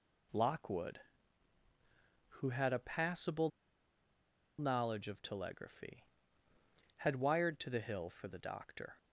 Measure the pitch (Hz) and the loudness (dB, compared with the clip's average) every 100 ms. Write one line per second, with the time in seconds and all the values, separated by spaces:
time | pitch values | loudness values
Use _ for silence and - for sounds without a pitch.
0 | _ _ _ 104 120 160 - 92 85 - | _ _ _ 4 4 2 -2 -2 -2 -8
1 | - _ _ _ _ _ _ _ _ _ | -20 _ _ _ _ _ _ _ _ _
2 | _ _ _ - 135 123 135 123 - - | _ _ _ -2 -2 2 2 2 -2 0
3 | 165 175 - 156 160 _ _ _ _ _ | 0 0 -2 2 0 _ _ _ _ _
4 | _ _ _ _ _ - 143 123 117 107 | _ _ _ _ _ -2 2 4 4 0
5 | 104 101 - 104 90 - 50 - 50 120 | -2 -6 -4 -4 -4 -6 -12 -10 -12 -12
6 | - _ _ _ _ _ _ - - - | -20 _ _ _ _ _ _ -20 -20 0
7 | 160 131 135 160 170 156 - 120 107 101 | 0 4 4 4 4 0 -2 -2 0 -2
8 | 85 - 98 90 - - - - - - | -4 -6 -8 -6 -6 -8 -10 -10 -10 -12
9 | _ | _